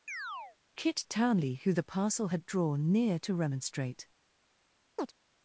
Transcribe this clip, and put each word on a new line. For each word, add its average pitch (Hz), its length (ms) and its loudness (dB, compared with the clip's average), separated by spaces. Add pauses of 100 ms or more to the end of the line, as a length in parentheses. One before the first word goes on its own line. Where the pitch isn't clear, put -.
(760)
Kit - 320 -2
Townley, 196 540 2
who 190 100 4
the 170 120 2
parcel, 208 440 -2
had 170 200 -2
drawn 156 440 2
near 208 280 4
to - 160 -2
remonstrate. 135 760 -2 (1400)